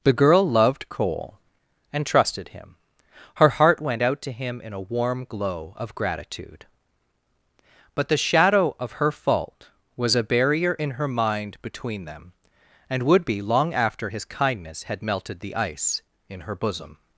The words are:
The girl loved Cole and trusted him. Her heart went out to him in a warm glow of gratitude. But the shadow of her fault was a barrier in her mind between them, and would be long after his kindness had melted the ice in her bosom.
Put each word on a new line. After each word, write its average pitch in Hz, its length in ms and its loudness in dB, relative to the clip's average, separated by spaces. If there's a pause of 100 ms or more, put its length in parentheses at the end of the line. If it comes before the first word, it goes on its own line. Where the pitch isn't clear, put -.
The 143 100 6
girl 156 360 6
loved 117 400 4
Cole 82 500 -4 (540)
and 147 140 -2
trusted 107 420 2
him. - 280 -18 (580)
Her 151 140 6
heart 156 300 6
went 123 220 -2
out 131 220 0
to 135 80 -8
him 123 300 -8
in 107 120 -12
a 98 80 -8
warm 120 440 -4
glow 95 520 -6
of 113 160 -8
gratitude. - 720 -6 (1300)
But - 140 -2
the 156 100 2
shadow 175 600 4
of 123 140 -6
her 151 180 0
fault - 580 -2 (260)
was 120 200 0
a 120 80 2
barrier 147 500 0
in 151 180 -4
her 143 160 -4
mind 107 540 -2
between 110 440 -8
them, 78 280 -14 (560)
and 131 140 -2
would 175 220 4
be 101 180 -2
long 131 320 2
after 110 340 -2
his 98 160 -6
kindness 95 600 -4
had 101 180 -6
melted 101 380 -4
the 98 140 -10
ice 92 460 -4 (280)
in 95 120 -12
her 98 140 -8
bosom. 87 440 -6 (180)